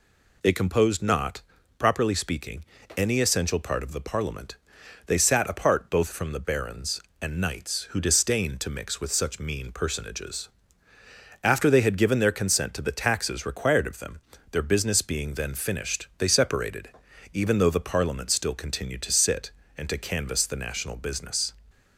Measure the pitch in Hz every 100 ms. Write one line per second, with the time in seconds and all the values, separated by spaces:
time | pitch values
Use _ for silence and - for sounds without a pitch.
0 | _ _ _ _ 98 90 95 117 110 107
1 | 104 87 69 - _ _ _ _ 113 117
2 | 110 95 - 76 - 58 - - - -
3 | 104 123 120 - 87 87 - 67 69 73
4 | 65 110 92 50 - - _ - - -
5 | - 90 - 120 110 98 147 95 - 85
6 | 82 - 80 71 69 73 58 58 64 -
7 | - _ 78 78 90 60 - - - 98
8 | 87 - - 117 82 67 - 69 - -
9 | 69 - 80 - 76 71 64 - 82 -
10 | 52 - - - - _ _ _ _ -
11 | - - - - 107 135 156 135 110 95
12 | 110 123 104 - 98 - 69 - 73 -
13 | 117 113 - 62 73 - - 147 65 -
14 | - - _ - _ 85 73 101 107 104
15 | - 78 73 71 71 67 - 87 50 -
16 | - _ 95 - 127 64 57 - - -
17 | _ - - 98 104 110 87 82 - 90
18 | 87 65 60 - 76 67 71 - 65 64
19 | - - - - - - _ - 76 73
20 | - 87 67 65 - 67 60 - - 58
21 | 69 65 - - - - - _ _